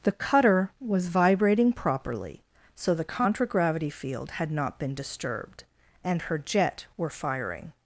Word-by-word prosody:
The 205 - +4
cutter 200 -4 +4
was 195 -8 -1
vibrating 205 +6 +5
properly, 115 - -4 0.3
so 180 - +1
the 165 -1 -2
contragravity 175 - 0
field 135 -4 -8
had 165 -2 -4
not 145 -2 -3
been 135 -2 -4
disturbed, 140 0 -7 0.4
and 180 -3 -1
her 165 -1 -3
jet 180 +6 0
were 165 -2 -3
firing. 140 +6 -5
175 Hz, 140 wpm, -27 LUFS, 145-200 Hz, 0.4 s, vibrating